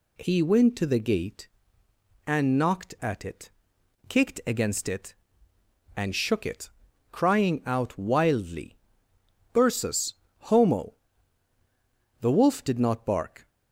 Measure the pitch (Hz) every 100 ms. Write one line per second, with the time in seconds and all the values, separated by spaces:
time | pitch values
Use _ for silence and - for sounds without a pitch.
0 | _ - - 180 156 220 240 240 156 120
1 | 110 95 92 - - _ _ _ _ _
2 | _ _ - 151 139 131 165 185 - -
3 | 113 98 95 - - _ _ _ _ _
4 | - 254 269 - - 113 107 104 - 95
5 | - _ _ _ _ _ _ _ _ -
6 | 101 95 - 113 - - - _ _ _
7 | _ - 175 208 196 151 - 127 120 -
8 | 101 135 165 131 87 82 - _ _ _
9 | _ _ _ _ _ 233 247 - 92 -
10 | - - _ _ - 220 220 101 - _
11 | _ _ _ _ _ _ _ _ _ _
12 | _ _ 117 160 277 - - 120 120 113
13 | - 92 80 - _ _ _